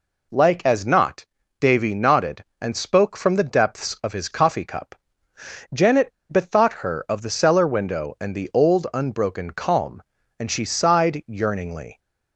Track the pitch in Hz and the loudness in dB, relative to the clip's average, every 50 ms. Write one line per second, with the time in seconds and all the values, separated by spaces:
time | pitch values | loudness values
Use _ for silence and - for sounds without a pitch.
0 | _ _ _ _ _ _ 113 123 147 175 175 175 - 131 120 104 98 113 160 185 | _ _ _ _ _ _ 0 4 4 4 4 2 0 0 0 0 0 0 2 2
1 | 101 69 - - _ _ _ _ _ _ _ _ - 131 127 120 117 110 101 101 | 2 0 -4 -14 _ _ _ _ _ _ _ _ 2 2 2 2 2 -2 -2 0
2 | 110 131 151 131 92 85 71 - - _ _ _ - 120 113 - - - - 185 | 2 2 2 2 0 -4 -8 -10 -18 _ _ _ -8 -8 -6 -8 -4 2 4 4
3 | 202 202 - - - 190 185 190 190 127 - 131 110 107 _ - - - - _ | 4 2 -2 -2 -2 0 0 0 -2 0 2 2 2 2 _ -8 -12 -12 -10 _
4 | - 107 - 98 85 - - - 156 165 - 110 85 - - 82 - _ - _ | -8 -6 -6 -6 -8 -8 0 0 0 2 2 -4 -10 -8 -10 -12 -12 _ -20 _
5 | _ _ _ _ _ _ _ - - - - - - _ 131 123 175 226 254 277 | _ _ _ _ _ _ _ -20 -20 -18 -18 -20 -16 _ 0 2 4 4 6 4
6 | 254 - _ _ _ _ 147 190 180 _ - 208 226 220 - - - 95 82 78 | 2 0 _ _ _ _ -2 -2 -2 _ 2 4 4 4 0 -4 -6 -6 -4 -4
7 | - - 110 107 110 110 - - - 160 170 185 180 151 123 107 101 90 90 82 | -4 -4 -6 -4 -4 -8 -2 2 2 4 4 4 2 2 0 -2 -2 -2 -4 -4
8 | 76 73 - _ - 101 92 98 95 - - 120 143 165 180 185 170 - - 131 | -6 -8 -8 _ -8 -6 -6 -6 -8 0 2 4 4 4 4 2 0 -4 -4 -4
9 | 139 139 107 - 107 95 92 - 87 85 - - - - 175 139 80 67 58 92 | -4 -4 -2 -2 -4 -2 -4 -6 -10 -8 -10 -6 -2 0 0 0 -2 -4 -12 -18
10 | - _ _ _ _ _ _ _ 117 110 - - 113 - - - - 170 175 170 | -20 _ _ _ _ _ _ _ -8 -6 -4 -6 -6 -6 -4 0 2 2 4 4
11 | 165 170 147 147 _ - 110 98 110 107 104 95 90 87 85 78 65 57 - _ | 2 0 -2 -4 _ -12 -6 -2 -2 -2 -2 -4 -6 -8 -8 -10 -12 -14 -18 _
12 | _ _ _ _ _ _ _ | _ _ _ _ _ _ _